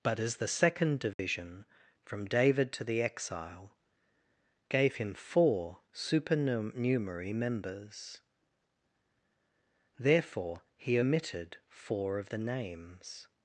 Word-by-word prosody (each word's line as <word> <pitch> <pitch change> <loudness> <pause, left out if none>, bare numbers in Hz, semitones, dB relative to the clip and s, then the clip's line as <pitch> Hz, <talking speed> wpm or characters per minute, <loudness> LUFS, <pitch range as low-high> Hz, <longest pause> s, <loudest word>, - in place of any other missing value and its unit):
But 115 0 +1
as 115 +1 -1
the - - -2
second 165 -4 +3
division 95 -3 -4 0.4
from 100 0 -8
David 130 +5 +4
to - - -5
the 115 0 0
exile 90 -4 -6 1.0
gave 135 0 +4
him 105 -4 -5
four 90 - +2
supernumerary 120 - 0
members, 105 -3 -6 1.8
therefore 135 - +2
he 120 -1 +1
omitted 125 - 0
four 100 -2 -4
of 100 - -9
the 110 - -6
names. 90 -8 -8
110 Hz, 100 wpm, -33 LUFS, 95-130 Hz, 1.8 s, David